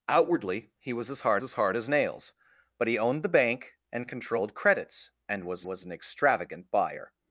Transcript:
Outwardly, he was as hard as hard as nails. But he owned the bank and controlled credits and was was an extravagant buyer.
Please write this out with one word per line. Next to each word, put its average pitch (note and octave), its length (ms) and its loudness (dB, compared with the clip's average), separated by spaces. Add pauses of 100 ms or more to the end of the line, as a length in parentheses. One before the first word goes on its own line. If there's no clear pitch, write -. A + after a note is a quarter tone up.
Outwardly, C3+ 600 2 (100)
he B2+ 140 -8
was A#2 160 -6
as C3+ 120 -8
hard G#2+ 220 4
as B2+ 120 -8
hard G#2 240 2
as A#2 120 -2
nails. A#2+ 460 0 (440)
But A#2 100 2
he A#2 100 2
owned B2+ 240 2
the G3+ 60 -2
bank B2+ 460 2 (180)
and A#2+ 160 -6
controlled A2 460 -4
credits - 560 0 (180)
and G3 180 -4
was - 200 -6
was F#2 180 -8
an F2+ 100 -10
extravagant F2 800 -2
buyer. F2+ 420 -2 (200)